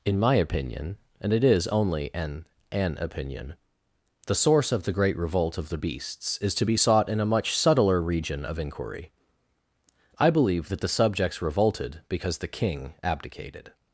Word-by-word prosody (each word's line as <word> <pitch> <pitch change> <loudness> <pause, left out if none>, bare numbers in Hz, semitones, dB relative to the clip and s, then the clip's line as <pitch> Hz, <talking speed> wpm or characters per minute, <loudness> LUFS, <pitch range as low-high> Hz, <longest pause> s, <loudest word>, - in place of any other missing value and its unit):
In 100 -1 0
my 120 +5 +4
opinion, 75 - -2 0.2
and 105 - -3
it 110 +3 +2
is 105 -9 +5
only 95 -9 0
an 80 -1 -7 0.3
an 95 -6 -2
opinion, 65 -1 -8 0.7
the - - 0
source 150 -3 +4
of 120 - 0
the 100 - -2
great 100 0 +1
revolt 85 0 -2
of 75 - -7
the 85 - -4
beasts 75 - -5
is 100 -4 -2
to - - +1
be 110 +1 +1
sought 110 -1 +5
in 110 0 -1
a 105 +1 0
much 110 -2 +1
subtler 100 - +5
region 80 -4 -3
of 80 +4 -7
inquiry. 75 -3 -8 1.1
I 160 +3 +6
believe 95 - +2
that - - -6
the - - -2
subjects 100 -5 +1
revolted 100 +6 -1
because - - -3
the - - -7
king 70 +4 -4
abdicated. - - -7
95 Hz, 170 wpm, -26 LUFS, 80-110 Hz, 1.1 s, I